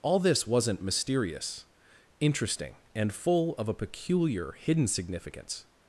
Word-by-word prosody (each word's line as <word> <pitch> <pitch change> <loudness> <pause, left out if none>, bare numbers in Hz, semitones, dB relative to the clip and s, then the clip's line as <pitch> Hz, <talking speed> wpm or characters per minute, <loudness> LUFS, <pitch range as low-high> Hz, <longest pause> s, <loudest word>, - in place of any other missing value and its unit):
All 190 +2 +4
this 180 - +4
wasn't 115 -5 +2
mysterious, 95 +2 -1 0.5
interesting 145 -7 +1 0.2
and 105 -1 0
full 165 +9 +2
of 110 -1 -4
a 110 - 0
peculiar, 165 - -1
hidden 155 -5 +2
significance. 90 -3 -4
120 Hz, 120 wpm, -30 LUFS, 105-160 Hz, 0.5 s, All